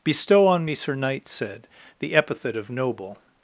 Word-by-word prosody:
"Bestow 195 +6 +5
on 180 -3 +2
me, 155 -1 -4
Sir 145 +1 -3
Knight," 135 0 -5
said, - - -3 0.3
"the - - -7
epithet 115 - 0
of 110 +1 -8
noble. 120 -6 -6
135 Hz, 175 wpm, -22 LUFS, 120-155 Hz, 0.3 s, Bestow